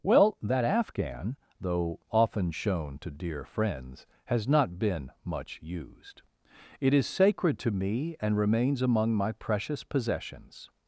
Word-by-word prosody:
Well, 215 0 +7
that 125 +3 +1
afghan, 140 - -1 0.2
though 85 -2 -2
often 110 -5 +3
shown 80 -6 -3
to 85 - -8
dear 75 +1 -6
friends, 65 -13 -4 0.2
has 120 -2 -1
not 135 - +3
been 85 - -1
much - - -6
used. 80 -2 -11 0.6
It 135 0 +3
is 140 -2 +5
sacred 190 -5 +3
to 120 - 0
me 110 - -2
and 105 0 +1
remains 115 +6 +2
among 115 -3 +3
my 105 +2 0
precious 110 +9 -3
possessions. 125 -5 -4
110 Hz, 140 wpm, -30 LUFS, 90-130 Hz, 0.6 s, Well